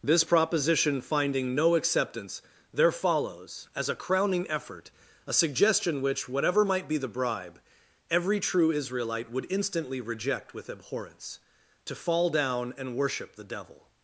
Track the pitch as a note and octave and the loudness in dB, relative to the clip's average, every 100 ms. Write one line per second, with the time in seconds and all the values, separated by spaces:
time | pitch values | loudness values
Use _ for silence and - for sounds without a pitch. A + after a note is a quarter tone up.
0 | A#2+ E3 - E3+ E3 D#3+ C#3 D#3 D3+ C#3 | 4 2 6 4 4 2 2 2 2 0
1 | - D3+ C#3+ C3+ B2+ C3 E3 E3+ - D#3 | 0 0 2 0 0 2 4 4 2 0
2 | C3 A#2 G2 - - _ _ B2 E3 - | 0 -4 -10 -14 -16 _ _ 2 2 4
3 | F#3 D#3+ A2+ F2 F2+ - - - C3+ B2+ | 0 2 0 -8 -14 -16 -10 -6 -4 -6
4 | - F#3 G3+ F#3 F3 D3+ - F2 - _ | 0 2 2 0 -2 -6 -6 -14 -16 _
5 | - _ - - D#3 C3 G3+ - F3+ C#3+ | -20 _ -2 0 0 4 4 4 0 0
6 | C3+ C3 - C3 D#3 F#3 G3+ F#3 D3 D3+ | 0 -2 -2 0 2 4 4 0 0 -2
7 | B2+ A#2 B2+ G#2+ F2+ - _ _ _ _ | -2 -2 -2 -2 -8 -16 _ _ _ _
8 | _ E3+ F3 G#3 - F#3 D#3+ D3 B2 B2+ | _ 0 2 0 2 4 4 2 -2 -4
9 | A2+ A2+ A#2 A#2+ B2 G3 F#3+ E3+ C#3 C3 | -2 -4 -2 -4 -2 -2 0 -2 -4 -6
10 | A2 A2 B2+ A#2 - A2+ - G2+ - B2+ | -4 -4 -2 -2 -4 -10 -10 -12 -8 -8
11 | F#2 - - - _ _ _ _ - B2+ | -8 -12 -16 -16 _ _ _ _ -12 -6
12 | - E3+ F3 D3+ C#3 B2 B2 B2+ C3 A#2+ | 0 2 2 2 0 0 -4 -6 -6 -2
13 | C#3 - F#2+ - G2+ G#2+ F2 D2 _ _ | -2 -2 -10 -14 -10 -10 -10 -18 _ _